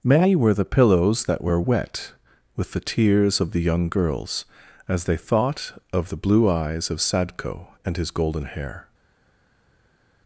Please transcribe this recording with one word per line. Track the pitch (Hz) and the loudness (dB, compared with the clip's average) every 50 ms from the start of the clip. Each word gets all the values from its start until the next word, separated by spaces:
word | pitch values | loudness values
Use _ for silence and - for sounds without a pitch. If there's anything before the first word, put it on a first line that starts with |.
| - | 4
Many | 120 135 156 180 190 196 | 4 4 4 6 4 4
were | 160 120 110 101 | 4 4 4 4
the | 104 95 | 2 0
pillows | - - 139 127 110 95 85 87 101 113 117 - | 0 4 4 6 6 6 6 4 2 0 0 -2
that | - 82 - - | -4 -4 -2 0
were | 90 85 85 | 0 0 0
wet | 87 123 123 104 - - - - - - - _ _ _ _ _ _ _ _ | 0 0 0 -2 -2 -6 -12 -14 -14 -16 -20 _ _ _ _ _ _ _ _
with | - - - | -8 -8 -4
the | - - | -6 -8
tears | - - - - 113 104 101 104 101 101 98 - | -8 -4 -2 2 2 4 4 4 2 2 0 0
of | 90 82 | -4 -2
the | 107 87 | -2 -2
young | 85 85 82 85 87 82 | 0 0 0 0 -2 -2
girls, | - 101 90 80 69 57 55 - - - - _ _ - - - - _ _ | 0 0 0 0 -2 -4 -8 -8 -10 -12 -12 _ _ -20 -20 -20 -20 _ _
as | - 92 87 - | -6 -4 -4 -2
they | - 85 | -2 -2
thought | - - - 117 107 117 135 143 - - - - - _ _ | -2 -2 0 0 0 0 0 -4 -6 -12 -16 -16 -20 _ _
of | - 92 85 - | -4 -4 -2 -2
the | 85 | -8
blue | 82 - 98 104 110 117 | -6 0 2 4 4 4
eyes | 101 87 82 78 76 82 82 - - | 4 2 0 -2 -4 -4 -6 -6 -6
of | 82 80 | -6 -4
Sadko | - - - 95 90 87 - - - 57 50 - 90 - - _ _ | -4 -2 -2 -2 -2 -4 -8 -10 -10 -10 -10 -10 -14 -20 -20 _ _
and | 95 85 | -6 -4
his | 90 82 - | -4 -6 -6
golden | _ - 82 80 78 78 71 | _ -2 -2 -2 -2 -4 -8
hair. | 69 - - 71 65 53 - - _ _ _ _ _ _ _ _ _ _ _ _ _ _ _ _ _ _ _ _ _ _ _ _ _ _ _ _ | -8 -8 -10 -10 -10 -10 -14 -18 _ _ _ _ _ _ _ _ _ _ _ _ _ _ _ _ _ _ _ _ _ _ _ _ _ _ _ _